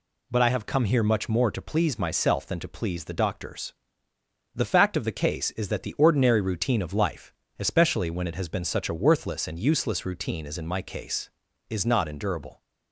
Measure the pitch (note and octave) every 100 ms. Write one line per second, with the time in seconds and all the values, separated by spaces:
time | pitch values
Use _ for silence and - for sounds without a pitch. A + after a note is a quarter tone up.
0 | _ _ _ B2 A#2+ B2 - C#3 A2 A#2+
1 | G#2+ A2 - A2+ A#2+ - - D#3 E3+ A#2+
2 | E2+ E2+ C#3 D2+ - F2 D#2+ - A2 F2
3 | - E2+ G#2 - - - - _ _ _
4 | _ _ _ _ _ A#2 A#2+ F3+ G3+ D3
5 | A2+ - D3+ D2+ - - G2 G2+ G2+ -
6 | D#3+ D3 B2+ A2+ F#2+ F2+ - A#2 E2+ G2+
7 | F#2+ - - _ _ - G#2 - E3+ A2+
8 | E2+ E2+ F2 E2 F2 F#2 F2 G2+ - E2
9 | A#2+ D#3+ F#2+ D2+ - E2 A#2 D#3+ - G2
10 | F#2+ F2+ - F2 D2+ D#2 D#2+ F#2+ F#2+ D2
11 | A1+ - - _ _ _ _ A2+ A2 A2+
12 | E2 D2 G2+ E2+ B1 - _ _ _